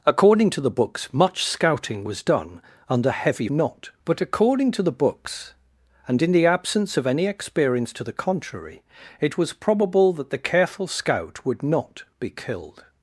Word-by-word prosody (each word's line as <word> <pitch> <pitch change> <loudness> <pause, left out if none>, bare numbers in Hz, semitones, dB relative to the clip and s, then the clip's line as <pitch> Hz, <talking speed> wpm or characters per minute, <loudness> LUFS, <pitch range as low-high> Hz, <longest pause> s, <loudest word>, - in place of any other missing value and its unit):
According 200 +7 +6
to - - -3
the - - 0
books - - -3
much 185 -1 +3
scouting 145 - 0
was 105 -2 -7
done 85 +1 -1 0.3
under 130 +1 +2
heavy - - -1
not, 150 +1 -2
but 165 +1 -1
according 250 +8 +2
to 200 -3 -2
the 170 - +1
books, - - -3 0.5
and 125 +3 0
in 165 - +3
the 170 -2 +5
absence 185 +3 +1
of 150 - +1
any 140 +8 +1
experience 130 - -1
to 120 - -9
the 115 - -8
contrary, 185 - -6 0.4
it 150 0 -1
was 165 -2 0
probable 195 -3 +3
that 140 -6 -9
the - - -3
careful 185 +2 +1
scout 160 - -3
would 130 0 -3
not 150 +2 -2 0.2
be - - -6
killed. - - -11
165 Hz, 170 wpm, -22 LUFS, 135-190 Hz, 0.5 s, According